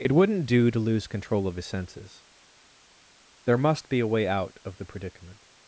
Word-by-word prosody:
It 130 - +1
wouldn't 185 -1 +4
do 120 -1 +5
to 115 - -1
lose 110 -1 -1
control 105 -2 -3
of 90 -1 -6
his 90 - -8
senses. 95 -1 -11 1.2
There 120 -1 +3
must 150 +4 0
be 130 - +1
a 115 - +1
way 110 -2 0
out 95 -1 -4
of 95 -1 -12
the 100 - -12
predicament. 95 0 -15
110 Hz, 190 wpm, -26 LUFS, 95-125 Hz, 1.2 s, do